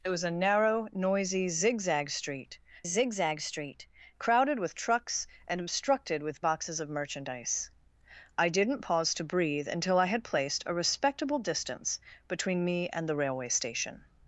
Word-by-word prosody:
It 185 Hz, -, -2 dB
was 180 Hz, -1 st, -1 dB
a 175 Hz, -, 0 dB
narrow, 210 Hz, +5 st, +3 dB
noisy, 190 Hz, 0 st, +1 dB
zigzag 180 Hz, -5 st, +2 dB
street 140 Hz, -2 st, -5 dB, 0.2 s
zigzag 185 Hz, -5 st, +1 dB
street, 150 Hz, -2 st, -6 dB, 0.3 s
crowded 250 Hz, +2 st, +4 dB
with 165 Hz, -3 st, -4 dB
trucks 235 Hz, +1 st, 0 dB, 0.2 s
and 175 Hz, -, -1 dB
obstructed 175 Hz, -, 0 dB
with 155 Hz, +2 st, -7 dB
boxes 165 Hz, 0 st, -1 dB
of 155 Hz, -, -5 dB
merchandise. 140 Hz, -4 st, -3 dB, 0.7 s
I 170 Hz, -, +6 dB
didn't 200 Hz, +10 st, +2 dB
pause 165 Hz, -8 st, +2 dB
to 170 Hz, -, -3 dB
breathe 150 Hz, -3 st, 0 dB
until 180 Hz, +2 st, +2 dB
I 185 Hz, -, +6 dB
had 230 Hz, +4 st, 0 dB
placed 140 Hz, +1 st, 0 dB
a -, -, -2 dB
respectable 280 Hz, -, +1 dB
distance -, -, -2 dB, 0.3 s
between 180 Hz, -2 st, -1 dB
me 175 Hz, 0 st, 0 dB
and 165 Hz, -2 st, -4 dB
the 155 Hz, -, 0 dB
railway 130 Hz, -4 st, -2 dB
station. 115 Hz, -, 0 dB
175 Hz, 150 wpm, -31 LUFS, 155-200 Hz, 0.7 s, I